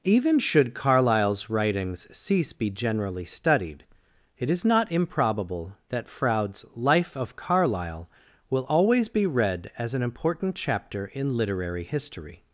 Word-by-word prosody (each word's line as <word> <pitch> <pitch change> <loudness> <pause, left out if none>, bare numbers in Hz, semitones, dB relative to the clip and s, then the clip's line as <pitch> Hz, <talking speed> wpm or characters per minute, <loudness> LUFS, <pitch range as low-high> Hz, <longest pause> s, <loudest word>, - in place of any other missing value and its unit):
Even 255 +11 +5
should 145 - +4
Carlyle's 115 -7 +3
writings 100 -5 -1
cease 190 -7 0
be 110 -3 -3
generally 100 -4 -3
studied, 80 -3 0 0.6
it - - -3
is 175 +4 0
not 225 -3 +4
improbable 105 - -1 0.2
that 120 -2 -5
Froude's 110 -5 -1
"Life 145 +9 +3
of 130 -3 -6
Carlyle" 90 - -1 0.4
will 130 0 -1
always 220 +9 +4
be 210 -2 +1
read 105 - 0
as 120 +2 -4
an 130 - -1
important 165 +10 -2
chapter 100 -8 -4
in 135 +2 -3
literary 90 -6 -2
history. 135 - -6
120 Hz, 135 wpm, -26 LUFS, 100-165 Hz, 0.6 s, Even